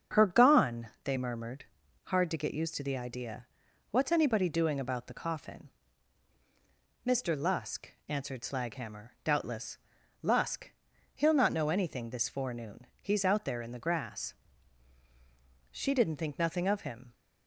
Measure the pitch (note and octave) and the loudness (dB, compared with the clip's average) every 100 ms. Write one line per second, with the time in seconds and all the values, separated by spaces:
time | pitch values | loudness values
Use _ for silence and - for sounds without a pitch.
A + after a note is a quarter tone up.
0 | _ - G3+ G3+ B3+ D4 C3 A#2 A#2 _ | _ 4 6 8 8 8 6 0 -8 _
1 | - C3+ B2+ A#2 A#2 C3+ - _ _ _ | -2 -2 -2 -4 -6 -8 -14 _ _ _
2 | - F#3 F3 D#3+ D3 D3 D#3+ - C#3 C3 | -2 0 2 0 -2 -2 -4 -4 -4 -4
3 | B2 B2+ A#2+ G#2+ - _ _ _ _ A3+ | -6 -6 -8 -8 -12 _ _ _ _ 0
4 | C#4 E4 D4+ G#3+ F3+ D#3+ D#3+ C#3 B2+ B2 | 2 2 4 4 2 2 0 0 -2 -4
5 | - - E3 D#3+ - - - _ _ _ | -6 -8 -6 -6 -8 -14 -16 _ _ _
6 | _ _ _ _ _ _ _ _ _ _ | _ _ _ _ _ _ _ _ _ _
7 | A#3+ B3 - D3 D#3+ E3 G#2+ - - _ | -2 0 0 0 0 -2 -4 -12 -14 _
8 | - D3 - B2+ - C3 A#2+ B2+ A2+ G#2+ | -6 -6 -4 -8 -4 -4 -4 -6 -8 -10
9 | G#2+ _ - D3 G#2 A2 - - _ _ | -16 _ 0 0 0 -6 -8 -14 _ _
10 | _ _ D#3+ A#3 C#3 - - _ _ _ | _ _ 0 2 0 -6 -12 _ _ _
11 | _ - D4+ D4+ G3 D3 D3+ F#3 F3+ B2+ | _ 2 4 4 2 2 0 0 -2 -4
12 | A#2 A#2+ - - C3+ A#2+ A2+ - - _ | -6 -4 -4 -4 -4 -4 -8 -12 -18 _
13 | - G3+ F#3 G#3 - A#2+ A#2 A#2+ E3 E3+ | -2 0 2 0 0 -4 -6 -4 -2 -2
14 | A2+ - - - _ _ _ _ - - | -4 -10 -12 -12 _ _ _ _ -20 -20
15 | _ - - _ _ _ _ - - C4+ | _ -20 -20 _ _ _ _ -6 0 2
16 | F3 D3+ D#3 C#3+ E3 F3 F3+ G3+ C#3 A#2 | 2 0 -4 -2 -2 0 0 0 -4 -10
17 | B2 _ _ _ | -16 _ _ _